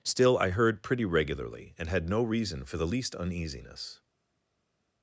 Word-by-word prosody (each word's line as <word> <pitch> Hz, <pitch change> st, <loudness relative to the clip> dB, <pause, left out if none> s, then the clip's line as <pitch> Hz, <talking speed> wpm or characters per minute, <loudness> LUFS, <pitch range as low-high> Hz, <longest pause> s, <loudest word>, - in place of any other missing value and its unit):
Still 125 Hz, 0 st, +5 dB
I 95 Hz, -, +3 dB
heard 115 Hz, +3 st, +3 dB
pretty 125 Hz, -4 st, -1 dB
regularly, 75 Hz, -, -2 dB
and 85 Hz, -, -7 dB
had 85 Hz, -1 st, -1 dB
no 110 Hz, +4 st, +2 dB
reason 110 Hz, -, -2 dB
for -, -, -8 dB
the 80 Hz, -, -1 dB
least 125 Hz, +7 st, -2 dB
uneasiness. 85 Hz, -4 st, -8 dB
95 Hz, 155 wpm, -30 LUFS, 80-115 Hz, -, Still